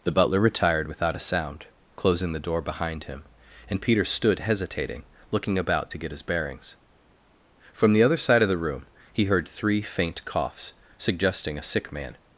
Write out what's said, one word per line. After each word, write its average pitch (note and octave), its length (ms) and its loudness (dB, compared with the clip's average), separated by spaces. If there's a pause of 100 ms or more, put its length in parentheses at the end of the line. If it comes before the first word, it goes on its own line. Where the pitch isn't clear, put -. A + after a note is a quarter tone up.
The F2 80 0
butler F2+ 280 4
retired E2+ 480 2
without D2+ 280 -2
a D#2 40 -8
sound, D2+ 480 -4 (280)
closing F2+ 380 0
the D#2+ 60 -4
door E2 220 -2
behind D#2+ 440 -6
him C#2 200 -12 (460)
and G2 100 -2
Peter A2 220 2
stood - 360 0
hesitating, F2+ 640 -4 (280)
looking G#2 260 0
about E2 340 0
to - 100 -10
get D2+ 120 -6
his - 120 -10
bearings. D#2 540 -6 (960)
From G#2+ 200 4
the A2 100 6
other D3 140 4
side A#2 240 4
of G#2 80 6
the F#2 80 2
room D2+ 300 -4 (260)
he G#2+ 120 2
heard F#2 220 2
three G#2 360 0
faint - 420 -4
coughs, - 480 -4 (240)
suggesting F2+ 640 0
a D2 40 -6
sick - 300 -2
man. C#2 240 -10 (200)